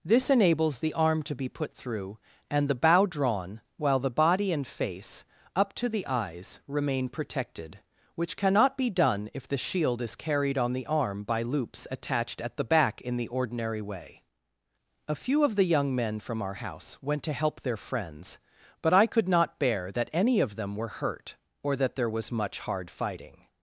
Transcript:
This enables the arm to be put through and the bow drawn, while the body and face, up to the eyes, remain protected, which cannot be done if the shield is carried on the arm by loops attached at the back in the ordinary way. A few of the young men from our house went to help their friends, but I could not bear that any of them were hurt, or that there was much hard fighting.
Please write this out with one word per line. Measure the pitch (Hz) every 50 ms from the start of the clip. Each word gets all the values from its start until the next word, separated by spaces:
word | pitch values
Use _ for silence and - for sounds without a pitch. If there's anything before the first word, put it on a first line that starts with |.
| _
This | 160 214 262 - -
enables | 269 247 208 175 165 147 160 156 135 -
the | - 156 151
arm | 156 160 160 160 156 147
to | - 147
be | 123 135
put | 123 _ - 156 - _
through | - - 127 117 104 95 95 110 _ _ _ _ _ _ _
and | 147 147 143 135
the | 139
bow | 123 - 160 170 185 208
drawn, | 185 - 151 139 127 110 98 90 90 104 110 _ _ _
while | - 151 143 139 131
the | 123 131
body | 120 - 156 160 180 190 208 190
and | 170 147 135
face, | - - - 135 104 87 92 104 - - - - _ _ _ _ _ _
up | 185 202 202 -
to | - 247
the | 240 208 214 -
eyes, | - 135 120 104 87 82 87 95 - - - _
remain | - 139 147 143 143 135 131 131
protected, | 123 - - 147 _ - 143 120 _ _ - 82 80 - - _ _ _ _ _ _ _
which | - 170 - -
cannot | - 202 190 190 202 240 262 -
be | - 262 240
done | 180 185 156 127 104 101 104 - -
if | 139 -
the | - 139
shield | 131 - - - 185 160 131 123 113
is | 123 113 -
carried | - - 160 147 143 143 139 139
on | 139 123 120 123
the | 131 -
arm | - 151 156 131 104 98 101 104
by | 117 117 113 120
loops | 117 135 147 120 - - - - -
attached | 135 - - - 139 120 117 - - -
at | 107 120 _
the | - 135
back | 117 160 160 143 110 - -
in | - 123 123
the | 120 120
ordinary | - 120 127 127 107 120 120 113 113 110 107
way. | 104 101 101 90 76 69 - - _ _ _ _ _ _ _ _ _ _ _ _ _ _ _ _ _
A | - 151
few | - - - 277 302 302
of | 262 214
the | 196 190
young | 170 165 147 143 139 131
men | 123 117 107 107 107
from | - - 117 113
our | 104 95 98
house | - 117 98 76 82 - - - -
went | - 139 147 147 -
to | 160 139
help | - 156 156 - -
their | - 131 117
friends, | 104 - - 135 117 95 82 76 76 90 - - - _ _ _ _ - - _ _
but | - 160 175
I | 190 220
could | 226 - 233 185 185
not | 185 170 170 - _ _
bear | 147 127 113 95 90 92
that | 104 123 120 -
any | - 165 202 247 262 208
of | 147 110 104
them | 104 104 98 101
were | 101 117 110 - -
hurt, | 151 120 82 - _ - - _ _ _ _ _
or | - 143 139
that | 123 135 127 _
there | - 123 113
was | 107 113 110 -
much | 120 113 107 98 - -
hard | - - 101 92 92 90
fighting. | - - 120 107 95 85 76 71 71 - _ _ _ _